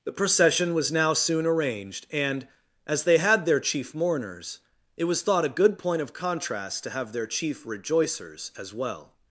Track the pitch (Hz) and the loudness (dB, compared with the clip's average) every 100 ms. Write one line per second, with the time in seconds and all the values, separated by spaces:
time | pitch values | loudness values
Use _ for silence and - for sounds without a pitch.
0 | - - 196 - 165 - 175 165 139 160 | -8 -2 2 6 6 6 2 0 0 2
1 | 160 156 - 160 165 165 143 107 98 95 | 2 2 2 0 2 0 0 -4 -8 -12
2 | - 151 139 135 127 _ _ _ - 151 | -8 -4 -2 -4 -8 _ _ _ -4 0
3 | 175 165 190 214 165 143 - 147 123 156 | 6 6 6 2 4 2 0 -4 -6 -4
4 | 175 151 104 90 - - _ _ _ - | -2 -2 -4 -10 -14 -16 _ _ _ -6
5 | 170 170 - 185 151 127 208 190 175 165 | -2 0 2 2 2 4 4 4 -2 -2
6 | 143 - 180 170 - 107 98 - 117 131 | -4 -6 -4 -4 -4 -6 -6 -8 -6 -6
7 | 113 117 113 - 160 139 110 107 95 160 | -6 -6 -4 -4 -4 -6 -8 -10 0 2
8 | 156 - 87 78 - - 98 107 127 87 | 2 -2 -10 -14 -14 -12 -12 -6 -6 -6
9 | 71 _ _ | -14 _ _